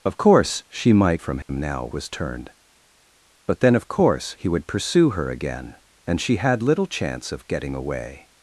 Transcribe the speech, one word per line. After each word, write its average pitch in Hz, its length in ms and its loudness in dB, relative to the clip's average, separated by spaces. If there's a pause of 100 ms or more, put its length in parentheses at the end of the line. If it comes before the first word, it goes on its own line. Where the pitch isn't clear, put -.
Of 95 140 -2
course - 500 4
she - 260 2
might 92 280 4
from 69 220 -6
him 69 220 -8
now 69 340 -6
was 73 160 -8
turned; 64 420 -8 (920)
but - 160 -2
then 123 140 6
of - 120 -2
course 113 500 0
he 92 120 -4
would 82 180 -2
pursue 151 440 2
her 76 180 -4
again, 64 460 -8 (300)
and 85 140 0
she 123 160 0
had 120 260 0
little 160 240 0
chance 65 460 -6
of - 160 -12
getting 69 260 -6
away. 65 540 -8 (160)